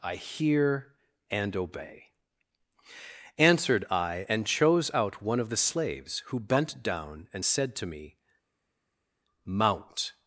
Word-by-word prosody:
'I - - -5
hear 140 -2 0 0.3
and 100 -1 -2
obey,' 90 -4 -8 1.3
answered 170 +2 +6
I 85 +2 -2
and 110 -1 0
chose 160 +6 +4
out 100 -1 -1
one 115 +4 -1
of 115 -1 -4
the 115 - -4
slaves, 105 - 0
who 125 - -5
bent 135 +7 -1
down 80 -2 -6
and 95 -2 -4
said 135 -4 +2
to - - -5
me, 75 -3 -14 1.3
'Mount.' 100 0 -1
110 Hz, 125 wpm, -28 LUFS, 95-145 Hz, 1.3 s, answered